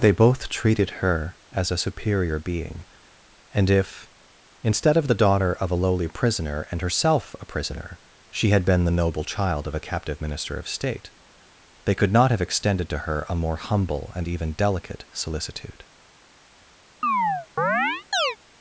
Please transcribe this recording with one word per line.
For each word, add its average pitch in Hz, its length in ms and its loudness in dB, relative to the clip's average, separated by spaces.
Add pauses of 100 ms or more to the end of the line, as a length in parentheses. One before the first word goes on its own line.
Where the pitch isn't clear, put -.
They 107 100 8
both 117 380 4
treated - 520 0
her 85 360 0 (160)
as 92 180 -2
a 87 60 -2
superior 92 640 -2
being; 82 460 -6 (680)
and 98 160 4
if, - 400 2 (540)
instead 147 340 4
of 147 100 2
the 113 140 2
daughter 98 320 4
of 92 160 -2
a 87 80 2
lowly 90 300 2
prisoner 78 640 -2
and 82 100 -4
herself 139 580 0
a - 60 -14
prisoner, - 540 -8 (320)
she - 180 0
had 101 160 4
been 90 200 4
the 85 60 4
noble 85 320 0
child 80 440 -2
of 76 80 -6
a 78 100 -6
captive - 340 -6
minister 73 360 -6
of 71 120 -10
state, - 440 -8 (760)
they 104 80 2
could 95 180 2
not 123 200 6
have 101 100 2
extended 95 480 -2
to 78 80 -2
her 76 320 -4
a 87 60 -2
more 82 220 0
humble 85 580 -2
and 85 120 -4
even 82 260 -4
delicate 98 580 -4
solicitude. - 720 -8 (2750)